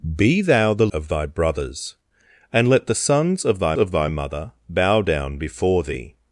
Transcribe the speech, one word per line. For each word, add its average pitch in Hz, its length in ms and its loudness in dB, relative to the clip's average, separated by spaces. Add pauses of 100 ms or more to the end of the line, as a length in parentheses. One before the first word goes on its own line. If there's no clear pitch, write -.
Be 92 380 2
thou 113 320 2
the 107 140 2
of 78 220 -6
thy 78 180 -2
brothers, 76 720 -4 (560)
and 120 160 2
let 127 180 4
the - 80 0
sons 160 500 0
of 107 140 2
thy 80 180 0
of 98 140 2
thy 78 160 0
mother 73 460 -6 (160)
bow 92 320 2
down 71 360 -2
before 87 460 0
thee. 65 320 -10 (160)